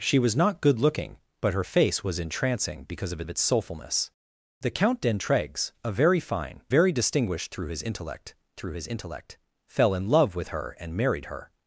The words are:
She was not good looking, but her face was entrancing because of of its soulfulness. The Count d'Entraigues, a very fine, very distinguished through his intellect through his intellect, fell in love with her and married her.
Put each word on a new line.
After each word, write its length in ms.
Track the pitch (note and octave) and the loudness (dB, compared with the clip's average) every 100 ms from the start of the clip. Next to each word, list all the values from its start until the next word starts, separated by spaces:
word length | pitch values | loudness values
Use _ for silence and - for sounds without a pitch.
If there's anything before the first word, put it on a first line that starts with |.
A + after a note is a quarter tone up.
She 160 | - C3+ | 4 4
was 180 | A#2+ | 4
not 260 | A2 F#3+ F3+ | 4 2 4
good 180 | D3 A#2 | 2 4
looking, 380 | D3 - A1+ - _ _ | 2 0 -8 -12 _ _
but 120 | G#2+ | 0
her 100 | F#2 | 0
face 400 | F2+ F3+ A#2+ - | 2 2 4 2
was 140 | G2 E2+ | -2 -2
entrancing 680 | E2 - C3 B2 - D#2 | -4 -2 -2 -2 -4 -6
because 260 | C2+ F2 F2+ | -10 -6 -6
of 100 | E2 | -4
of 100 | E2 | -6
its 100 | F2+ | -2
soulfulness. 680 | - A#2+ - E2 A#1+ - - _ _ _ _ _ | 2 0 0 -12 -6 -4 -6 _ _ _ _ _
The 100 | B2 | -4
Count 300 | - G#3 B3+ | 2 0 2
d'Entraigues, 720 | B2 G#2 - C3+ C#2+ - - _ | 0 0 0 0 0 -6 -8 _
a 80 | A#2 | -6
very 280 | G2 D#3+ F#3 | 2 4 2
fine, 420 | - F#2+ C2+ - _ | 0 -4 -4 -12 _
very 220 | C3+ F#3 | 4 4
distinguished 580 | C3 - D3 G#2+ E2 - | 2 0 2 0 -2 -6
through 180 | - D#2+ | -6 -6
his 140 | D#2+ | -4
intellect 540 | E2+ G#2+ D#2+ B1 - _ _ - | -6 -6 -8 -10 -14 _ _ -10
through 180 | F#2 | -8
his 140 | E2 - | -8 -6
intellect, 520 | A#2 F2 D2 - - _ _ | -8 -8 -10 -14 -20 _ _
fell 280 | _ - A#2 | _ 2 4
in 160 | F#2+ F#2+ | 4 4
love 260 | D3+ C3 F2 | 4 4 0
with 140 | E2 | -6
her 260 | D#2+ B1 - | -6 -8 -10
and 160 | E2 | -6
married 320 | F2 B2+ D#2+ - | -2 0 -2 -6
her. 260 | C#2+ - _ | -12 -12 _